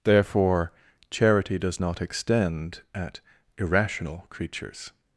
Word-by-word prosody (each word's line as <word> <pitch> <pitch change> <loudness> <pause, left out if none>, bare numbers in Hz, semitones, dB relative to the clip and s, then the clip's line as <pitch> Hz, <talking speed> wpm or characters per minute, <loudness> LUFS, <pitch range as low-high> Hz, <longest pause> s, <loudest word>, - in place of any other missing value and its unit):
Therefore 95 -4 +4 0.4
charity 105 -3 +4
does 90 -1 -3
not 90 -1 -3
extend 85 -4 -1
at - - -8 0.4
irrational 95 +4 0
creatures. - - -9
95 Hz, 95 wpm, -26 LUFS, 85-105 Hz, 0.4 s, Therefore